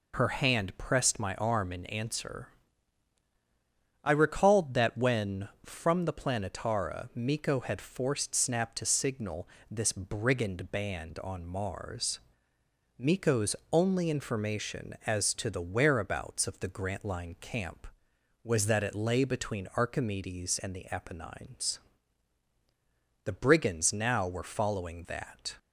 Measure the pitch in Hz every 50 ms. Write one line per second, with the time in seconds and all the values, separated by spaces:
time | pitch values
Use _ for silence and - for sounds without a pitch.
0 | _ _ - - 127 107 - - 151 131 127 113 98 95 - - - - 139 127
1 | - - - - 110 95 92 - 107 113 117 110 95 92 90 90 87 - 110 107
2 | 110 113 - - - - - - - - _ _ _ _ _ _ _ _ _ _
3 | _ _ _ _ _ _ _ _ _ _ _ _ _ _ _ _ _ _ _ _
4 | - 143 151 147 156 151 - - - 196 208 202 170 135 123 123 117 113 - 117
5 | 123 123 120 110 104 98 98 95 98 - - _ - - - - - 165 170 180
6 | 175 160 147 - - 147 127 110 95 90 - - - 117 110 101 90 73 - 50
7 | - 123 - 123 117 127 151 151 - 160 143 127 - - 110 - - - - -
8 | 127 135 143 - - - - - - - 123 117 117 - - - 110 - - -
9 | - 139 131 131 113 95 78 85 - - - - - _ 110 110 107 - - 101
10 | 92 - 110 104 110 123 135 123 117 98 92 90 92 - - 101 104 101 95 85
11 | 80 80 80 - - 95 95 90 85 85 90 95 104 98 82 - - - - 110
12 | - - - - _ _ _ _ _ _ _ _ _ _ _ _ _ _ _ -
13 | 120 143 185 190 - 165 135 117 104 101 - - _ _ - 165 180 190 190 180
14 | 175 165 151 143 - - 123 107 104 107 107 101 - - - - - - - -
15 | - - 110 104 95 - - - - 113 92 92 87 87 92 117 139 156 139 113
16 | 95 - - 65 - - - - - 98 - - - 95 - - 95 92 98 -
17 | - 104 92 87 87 85 85 _ - - - 120 92 90 - - - - - _
18 | _ _ _ _ _ _ _ _ _ 113 120 110 101 104 110 107 101 98 - 104
19 | 107 113 120 127 135 127 127 - - - 113 101 92 - - 120 120 - - 156
20 | 127 107 101 95 95 95 87 90 90 90 - - - 95 92 92 - - 98 92
21 | - - - 82 78 - - - - - 123 - - - - - _ _ _ _
22 | _ _ _ _ _ _ _ _ _ _ _ _ _ _ _ _ _ _ _ _
23 | _ _ _ _ _ - 98 - - 127 160 160 151 110 87 80 - - - 104
24 | 107 120 127 110 92 90 90 87 82 - - - 107 104 107 95 87 85 82 85
25 | 85 - 80 76 - - - - _ - - - _ _